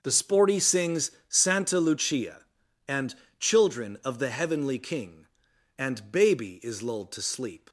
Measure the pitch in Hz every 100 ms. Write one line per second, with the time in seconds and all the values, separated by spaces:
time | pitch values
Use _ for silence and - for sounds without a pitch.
0 | 139 - - 196 202 196 - 180 170 165
1 | - - _ - 185 190 190 180 165 151
2 | - 143 92 - _ _ _ _ - 139
3 | 131 - _ _ - 220 202 120 107 101
4 | 135 120 131 117 165 156 139 131 - 160
5 | 95 80 80 _ _ _ _ - 135 117
6 | 104 170 214 143 101 90 117 104 117 110
7 | 95 - - - 120 107 _